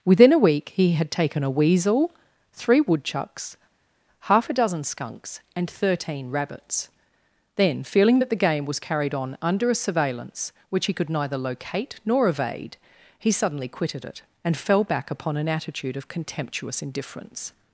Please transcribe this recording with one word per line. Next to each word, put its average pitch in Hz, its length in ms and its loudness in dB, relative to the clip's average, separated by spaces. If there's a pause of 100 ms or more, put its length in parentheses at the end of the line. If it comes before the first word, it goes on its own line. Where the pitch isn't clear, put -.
Within 220 300 10
a 339 60 4
week 156 360 2
he 185 180 4
had 156 180 0
taken 151 320 0
a 139 60 0
weasel, 180 640 2 (380)
three 254 280 2
woodchucks, - 720 -4 (680)
half 220 280 2
a 269 40 -4
dozen 185 300 0
skunks, - 560 -12 (160)
and 175 140 -2
thirteen 160 600 -4
rabbits. - 600 -8 (680)
Then, 143 280 2
feeling 233 380 4
that 254 100 0
the 233 60 0
game 160 280 0
was 147 160 -6
carried 147 340 -2
on 131 280 -6
under 196 280 0
a 226 60 0
surveillance 139 760 -4 (180)
which 185 160 -2
he 196 80 -2
could 156 160 -4
neither 143 260 -2
locate 131 720 -6
nor 233 220 2
evade, 135 500 -4 (400)
he 220 140 0
suddenly 147 360 -2
quitted - 380 -6
it, - 160 -16 (200)
and 170 140 0
fell 202 280 2
back 139 280 -2
upon 147 240 -4
an 151 120 -2
attitude 139 500 -6
of 139 100 -12
contemptuous - 720 -8
indifference. - 680 -12 (220)